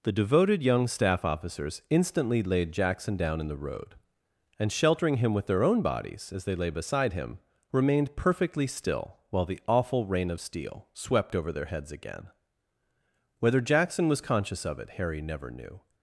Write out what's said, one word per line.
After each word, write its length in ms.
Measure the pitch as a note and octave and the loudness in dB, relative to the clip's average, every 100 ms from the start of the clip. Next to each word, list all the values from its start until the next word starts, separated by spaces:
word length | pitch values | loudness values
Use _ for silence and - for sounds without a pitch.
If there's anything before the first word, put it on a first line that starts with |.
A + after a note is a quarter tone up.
The 80 | B2 | 0
devoted 520 | G2 G2+ D3 F#3+ G3+ | 2 4 6 6 4
young 240 | B2+ B2 B2 | 4 4 2
staff 360 | - G2+ F2+ | 2 2 4
officers 600 | E2+ D2+ F2 - D2 - _ | 0 -2 -6 -6 -6 -8 _
instantly 500 | D#3+ F3+ - A#2+ A#2+ | 2 2 0 0 0
laid 300 | F#2 F2+ E2+ | 2 0 0
Jackson 460 | E2 F#2 F#2 - F#2+ | 0 0 0 -4 -2
down 220 | E2 D#2+ | 0 -2
in 100 | D#2 | -4
the 80 | C#2+ | -6
road, 360 | C#2+ A1+ - - _ _ _ _ _ - | -6 -8 -12 -20 _ _ _ _ _ -4
and, 140 | G#2+ | -2
sheltering 460 | - D#3 D#3+ E3 C3 | 2 2 4 0 2
him 180 | A#2 | 2
with 100 | G#2 | 0
their 180 | - F#2+ | 0 2
own 200 | C#3 A#3 | 4 2
bodies 500 | F2+ A1+ G1+ - - | 0 -4 -6 -12 -10
as 120 | F#2 | -8
they 100 | G2 | -4
lay 160 | F2+ E2+ | -2 -2
beside 420 | D#2+ - C#3 C3 | -4 -4 -2 -2
him, 240 | E2+ B1 - _ _ _ | -2 -8 -10 _ _ _
remained 420 | C3 C3+ C#3+ C#3+ | 2 4 2 0
perfectly 540 | - F#3 F3 F3 - C3+ | 0 0 2 -2 -2 -4
still 480 | - - C#2 - - _ | -4 -4 -4 -6 -16 _
while 140 | F#2+ | -2
the 160 | F2 F#2 - | 0 -4 2
awful 400 | A#2+ B2 B2+ G2+ | 2 2 -2 0
rain 240 | F#2 F2+ | 0 0
of 100 | E2+ | -4
steel 500 | - F2 A1 - - | -8 -8 -8 -12 -18
swept 420 | - - A#2+ - F#2 | -18 0 0 0 -4
over 160 | D#2+ | -4
their 140 | D2 D2 | -6 -6
heads 260 | D#2 D2 | -8 -8
again. 380 | D2 - G1+ F#2 _ _ _ _ _ _ _ _ _ _ _ | -12 -12 -12 -16 _ _ _ _ _ _ _ _ _ _ _
Whether 220 | A#2 C3 | 2 2
Jackson 480 | A#2 D3+ F3 - E3 | 4 2 2 2 2
was 120 | C#3+ | 2
conscious 460 | - A#2 G2+ G2 F2 | 2 0 0 -4 -6
of 140 | D2 | -6
it 120 | - | -10
Harry 300 | - F2 D#2 | -4 -4 -4
never 300 | D#2 D#2 C2+ | -6 -6 -8
knew. 280 | B1 G#1 G2 _ _ | -12 -14 -16 _ _